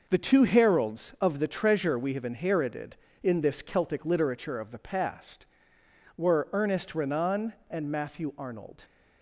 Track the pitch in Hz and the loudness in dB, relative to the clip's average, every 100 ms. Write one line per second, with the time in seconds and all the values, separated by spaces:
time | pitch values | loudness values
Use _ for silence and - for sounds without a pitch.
0 | _ 180 - 269 247 220 226 165 110 110 | _ -2 6 6 8 6 6 4 2 -4
1 | - - 185 143 156 - 220 208 175 123 | -14 -2 -2 0 -4 0 2 2 2 0
2 | 135 131 120 120 175 190 131 113 113 - | -2 -4 -6 -4 0 0 0 -6 -14 -18
3 | _ _ 190 175 147 - - 190 165 147 | _ _ 0 2 0 -2 -4 -4 -2 -6
4 | 156 175 147 123 - 123 104 120 - 190 | -2 0 0 -2 -6 -8 -8 -14 -8 -4
5 | 147 90 - - - _ _ _ _ _ | -4 -6 -20 -20 -20 _ _ _ _ _
6 | _ - 170 156 - 202 208 185 - 160 | _ -2 2 2 2 -2 0 0 -2 -4
7 | 139 147 175 202 226 - _ 170 147 151 | -2 0 0 -2 -4 -10 _ -8 -4 -4
8 | 147 - 151 - 135 110 98 - - _ | -6 -6 -8 -8 -12 -12 -14 -20 -20 _
9 | _ _ | _ _